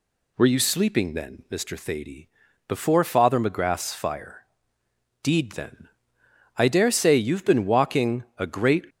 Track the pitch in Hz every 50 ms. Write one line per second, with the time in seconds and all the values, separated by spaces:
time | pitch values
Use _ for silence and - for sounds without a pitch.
0 | _ _ _ _ _ _ _ - 117 127 123 131 - - - 165 208 214 208 120
1 | 95 85 76 82 73 64 - - _ _ - - - - - - - - 82 76
2 | 73 - 65 67 85 _ _ _ _ _ _ _ _ - 101 - - - 156 170
3 | 170 - - 123 120 123 131 123 113 104 92 - 90 90 87 - - - - -
4 | - 82 73 73 - - - - _ _ _ _ _ _ _ _ _ _ _ _
5 | _ _ _ _ - 135 160 170 139 107 - - 71 - - _ - _ _ _
6 | _ _ _ _ _ _ _ _ _ _ _ - 113 127 143 175 214 240 233 -
7 | - 170 151 127 104 117 139 - - - - 120 98 95 113 123 135 - - 147
8 | 123 117 117 123 120 _ _ - 92 82 - 95 107 131 147 180 - - _ _